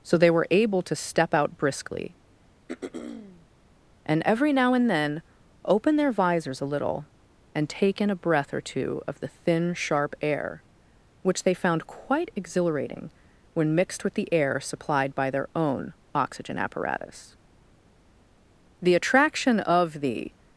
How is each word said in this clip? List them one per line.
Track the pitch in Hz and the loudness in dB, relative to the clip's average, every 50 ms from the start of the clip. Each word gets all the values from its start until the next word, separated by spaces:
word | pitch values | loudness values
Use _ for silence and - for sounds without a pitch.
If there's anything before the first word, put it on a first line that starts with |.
| _ | _
So | - - | 2 4
they | 165 175 170 | 6 6 6
were | 165 165 156 - | 6 4 2 4
able | 165 196 233 220 196 185 175 | 4 4 4 4 0 -2 -2
to | - 156 | -2 -6
step | - - - - - 165 - - | -6 -6 -2 0 0 2 2 2
out | 156 147 - 160 | 2 2 0 -2
briskly, | - - 139 - - - - - 50 50 - - _ _ _ _ _ _ _ _ _ _ - - - - - - - - - 233 226 208 196 180 175 165 _ _ _ _ _ - _ _ _ _ _ _ | -2 -2 -2 -2 -4 -10 -8 -8 -8 -8 -10 -12 _ _ _ _ _ _ _ _ _ _ -14 -12 -12 -12 -12 -10 -12 -12 -12 -14 -14 -16 -20 -20 -20 -20 _ _ _ _ _ -20 _ _ _ _ _ _
and | - 156 160 - | 0 0 2 2
every | - 214 233 285 302 | 2 2 2 2 2
now | 277 262 254 247 254 | 4 4 4 4 4
and | 247 247 233 | 4 4 4
then | 185 156 151 147 147 160 - _ _ _ _ _ _ _ - | 2 2 2 0 -2 -6 -8 _ _ _ _ _ _ _ 0
open | - 185 220 - 311 302 | 2 2 2 4 2 2
their | 294 294 277 | 4 2 2
visors | 220 202 185 175 175 170 156 139 135 - | 2 2 2 2 2 0 -2 -4 -6 -6
a | 143 | -4
little | 139 147 143 - - - - 143 _ _ _ _ _ _ _ _ _ _ | -4 -4 -2 -2 -2 -4 -4 -8 _ _ _ _ _ _ _ _ _ _
and | 151 151 - | -4 -4 -4
take | - - 202 196 196 - | 0 0 0 0 2 0
in | 208 202 | -2 -2
a | 202 | -2
breath | 175 - 170 160 143 139 - | -2 0 2 2 2 0 -2
or | - 135 | -6 -8
two | - - - 131 139 143 139 147 - | -8 -6 -6 -4 -4 -4 -4 -6 -6
of | - 156 - | -8 -8 -8
the | - - | -10 -12
thin, | - _ - 175 165 165 170 175 175 | -12 _ 0 0 2 2 0 -2 -2
sharp | - - - 156 143 143 143 - - | -4 -2 0 0 0 0 -2 -4 -4
air, | - 151 147 - - - - 165 _ _ _ _ _ _ _ _ _ _ _ _ | -2 -2 -2 -2 -4 -8 -10 -12 _ _ _ _ _ _ _ _ _ _ _ _
which | - 185 180 - | -2 -2 -2 2
they | - 185 180 | 0 0 0
found | - - 180 165 160 - | 2 2 0 0 0 -2
quite | - - - - - 262 311 349 - - | -8 -18 -18 -2 -2 0 0 0 -4 -8
exhilarating | 208 180 - - 180 175 170 156 139 123 - - - - 165 - _ _ - _ _ _ - | -10 -10 -4 -2 0 0 0 0 -2 -4 -6 -8 -12 -12 -16 -18 _ _ -20 _ _ _ -6
when | _ 165 156 156 156 | _ 0 0 2 2
mixed | 165 190 - - - - | 2 2 0 -4 -6 -6
with | 196 - | -4 -4
the | - 196 - | -4 -2 0
air | 170 160 143 135 123 143 | 0 2 2 0 -2 -4
supplied | - - - - - - 151 139 135 139 139 | -6 -8 -12 -10 -4 0 0 0 0 0 -2
by | - 135 135 | -2 -2 -2
their | 131 135 - - _ | -2 -4 -4 -4 _
own | 170 160 147 127 107 - - - _ _ _ _ | -2 0 0 -2 -4 -6 -10 -14 _ _ _ _
oxygen | 147 127 - - - - - - | -2 -2 -2 -4 -14 -10 -8 -6
apparatus. | 98 98 - - - - - - - - - - - - - - _ _ _ _ _ _ _ _ _ _ _ _ _ _ _ _ _ _ _ _ _ _ _ _ _ _ _ _ _ | -4 -6 -4 -4 -4 -4 -4 -4 -4 -8 -12 -16 -20 -20 -20 -20 _ _ _ _ _ _ _ _ _ _ _ _ _ _ _ _ _ _ _ _ _ _ _ _ _ _ _ _ _
The | 180 180 175 | 2 4 4
attraction | 170 - - - 180 196 208 - - - 262 233 196 | 4 4 4 4 4 4 4 0 0 0 2 2 2
of | - - 175 175 175 165 151 151 | 2 2 2 2 2 0 -2 -4
the | 143 131 110 69 - - - _ _ _ _ | -4 -4 -4 -4 -8 -10 -14 _ _ _ _